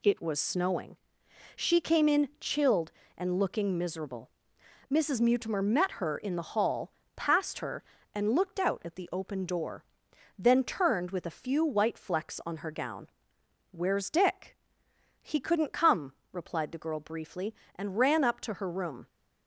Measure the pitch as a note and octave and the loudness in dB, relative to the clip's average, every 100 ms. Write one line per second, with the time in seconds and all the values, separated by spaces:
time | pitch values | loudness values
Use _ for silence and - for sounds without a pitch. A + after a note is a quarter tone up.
0 | G3+ - E3 D3 - F3+ F3+ E3 G2+ - | 2 2 -2 -4 -4 -2 0 -2 -6 -16
1 | _ _ _ - - - - E4+ - E4 | _ _ _ -20 -20 -6 0 0 4 4
2 | D4+ D4 D4 _ - D4 C#4+ G3 D#3+ _ | 6 4 2 _ -4 2 4 4 0 _
3 | _ - F3+ F3+ F#3+ G#3+ G3+ F3 F3 D#3+ | _ -6 -2 2 2 0 0 0 -2 -4
4 | C#3+ A#2+ B2+ _ _ _ - - _ D4 | -8 -8 -12 _ _ _ -20 -20 _ 0
5 | D#4 A#3+ A#3 A#3+ A3+ G3+ G3+ B3 F#4 - | 2 2 4 2 0 0 2 2 0 0
6 | E3 D3+ G3 F3 E3+ A3 F3+ B2 F3 _ | -2 -2 -4 -4 -2 0 0 0 -6 _
7 | _ - - E4+ - - C#3+ C3+ _ _ | _ -6 0 0 0 -8 -6 -8 _ _
8 | _ G#3 G#3 C4 G4 - F4+ C3+ E3+ - | _ -2 0 2 0 0 -2 -2 -8 -10
9 | F3+ F#3 F#3+ F#3+ F3+ F3 C3+ G2+ _ _ | -8 -8 -4 -6 -2 -2 -4 -8 _ _
10 | _ _ - - G#3 B3+ B3+ - F4 G3 | _ _ -20 0 4 4 2 0 2 2
11 | F3 F#3 F3 - B3 C#4+ D#4+ G3+ A3 - | 0 -4 -6 -8 -2 0 2 2 0 -2
12 | - D#3+ - - - D#3+ D#3 D#3 B2+ G2+ | -4 -4 -4 -10 -8 -6 -6 -6 -6 -8
13 | - _ _ _ _ _ _ E3+ F3+ G3 | -14 _ _ _ _ _ _ -4 0 0
14 | G3 E4 F#4+ - - _ _ _ _ _ | 0 2 2 2 -20 _ _ _ _ _
15 | _ _ - D4+ - D#4+ D#4 - E4 G3+ | _ _ -4 -4 0 0 0 2 4 4
16 | C#3 _ _ F#3+ - E3 D3+ D#3+ E3 D#3 | -2 _ _ -12 -4 -4 -4 -6 -6 -6
17 | - D#3+ D#3+ F3+ G3 _ - - G3+ F#3 | -6 -10 -8 -6 -6 _ -20 -8 -4 2
18 | C4+ D#4 C4 A#3+ - F#3+ F#3 F3 F3 A#2+ | 2 4 2 0 -8 -4 -4 -4 -4 -6
19 | - _ _ _ | -14 _ _ _